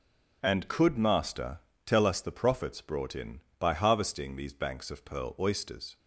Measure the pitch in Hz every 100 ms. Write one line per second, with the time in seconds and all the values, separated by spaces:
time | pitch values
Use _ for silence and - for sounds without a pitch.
0 | _ _ _ _ 95 95 - - 170 131
1 | 110 90 80 - 62 80 _ _ - 110
2 | 107 85 - - 120 131 71 - - 73
3 | 67 67 57 62 _ _ 85 78 107 110
4 | 98 - 67 67 69 64 71 65 - 73
5 | - 71 62 - 95 101 - - - -